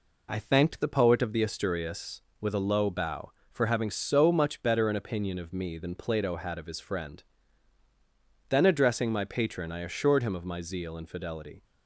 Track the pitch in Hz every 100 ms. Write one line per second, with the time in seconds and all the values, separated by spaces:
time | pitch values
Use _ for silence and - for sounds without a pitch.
0 | _ _ - 107 - 139 156 - 147 -
1 | 120 120 117 113 107 - 98 85 82 -
2 | - - _ _ 107 101 98 104 104 92
3 | 82 73 - _ _ - 113 113 110 -
4 | - 139 165 170 147 - 120 113 110 104
5 | - 110 101 90 85 92 92 82 87 90
6 | - 110 98 85 90 85 80 80 - 92
7 | 78 73 _ _ _ _ _ _ _ _
8 | _ _ _ _ _ 135 185 143 127 -
9 | 117 107 98 - 113 - 82 85 87 -
10 | 143 143 117 90 90 87 85 92 82 82
11 | 80 87 85 80 78 - _ _